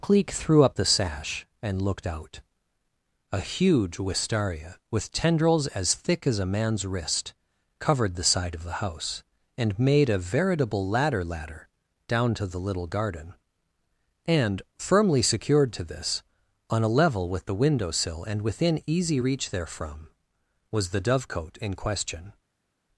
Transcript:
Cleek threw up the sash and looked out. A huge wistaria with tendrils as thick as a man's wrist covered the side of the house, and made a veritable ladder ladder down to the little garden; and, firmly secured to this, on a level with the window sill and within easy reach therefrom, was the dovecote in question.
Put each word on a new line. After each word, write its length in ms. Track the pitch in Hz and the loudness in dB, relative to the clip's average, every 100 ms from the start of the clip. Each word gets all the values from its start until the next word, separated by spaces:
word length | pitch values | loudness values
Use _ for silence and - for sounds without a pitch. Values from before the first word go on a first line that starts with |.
Cleek 300 | - 202 - | 6 4 4
threw 320 | - - 151 | -4 6 8
up 140 | 131 | 8
the 100 | - | 4
sash 600 | 95 - 90 73 - - - _ | 2 2 0 -4 -8 -10 -12 _
and 200 | 110 95 | -4 0
looked 260 | 98 92 87 | -2 -2 -6
out. 340 | 80 - - _ _ _ _ _ _ _ _ _ | -8 -12 -18 _ _ _ _ _ _ _ _ _
A 80 | 98 | -6
huge 560 | - - 185 143 92 90 | -6 2 4 4 2 -4
wistaria 800 | 98 87 - 110 101 80 80 - _ | -4 -4 -2 -2 -2 -4 -12 -18 _
with 200 | 110 - | -4 -2
tendrils 560 | - 160 165 165 165 139 | -2 2 4 4 2 0
as 260 | 101 90 | -2 -2
thick 320 | - - 170 | -2 0 0
as 140 | 143 104 | 0 0
a 80 | 92 | 0
man's 400 | 101 110 107 95 | 0 0 -2 -2
wrist 460 | 92 82 - - _ _ _ _ _ | -6 -4 -6 -6 _ _ _ _ _
covered 360 | - 139 104 | 0 2 0
the 80 | 90 | 0
side 320 | 85 95 87 | 0 0 -2
of 80 | 82 | -8
the 160 | 85 - | -8 -6
house, 440 | 101 - - - _ _ _ - | -6 -6 -10 -10 _ _ _ -2
and 200 | 113 98 | -2 2
made 320 | 131 147 139 | 4 4 4
a 100 | 101 | 2
veritable 680 | 90 127 190 165 120 104 95 | 0 0 0 0 0 0 0
ladder 340 | 113 151 113 | 2 2 0
ladder 440 | 85 80 78 76 - _ _ _ - | -2 -6 -10 -14 -20 _ _ _ -4
down 260 | 117 123 | 0 2
to 120 | 107 98 | 0 -4
the 140 | 90 | -4
little 260 | 95 92 87 | -4 -4 -4
garden; 460 | 98 107 85 82 - _ _ _ _ _ _ _ _ | -2 -4 -6 -14 -20 _ _ _ _ _ _ _ _
and, 380 | - 165 110 95 - _ | 0 2 2 -2 -6 _
firmly 440 | - 190 214 135 | 2 4 6 4
secured 520 | - 113 - 147 135 | 2 0 2 4 4
to 100 | - | -2
this, 400 | 87 - - - _ _ _ _ _ | -10 -8 -6 -6 _ _ _ _ _
on 120 | 113 | 0
a 140 | 110 | 2
level 320 | 120 170 101 90 | 4 4 2 -2
with 180 | 92 | -4
the 140 | - 98 | -4 0
window 320 | 143 139 90 | 2 2 0
sill 320 | - - 82 | -2 -4 -6
and 180 | 90 104 | -6 -4
within 400 | 107 - 170 156 - | -4 0 0 0 -2
easy 320 | 170 170 139 | -2 0 0
reach 320 | 127 135 - | 0 -2 -4
therefrom, 600 | 95 80 - 78 76 76 _ _ _ _ _ _ | -6 -6 -8 -10 -10 -16 _ _ _ _ _ _
was 200 | 110 90 | -2 0
the 100 | 101 | -2
dovecote 560 | 101 131 - 90 80 - | 0 0 -2 -8 -8 -8
in 180 | 107 | -8
question. 600 | 95 113 101 - 85 95 - _ _ _ _ _ | -4 -4 -4 -6 -10 -14 -20 _ _ _ _ _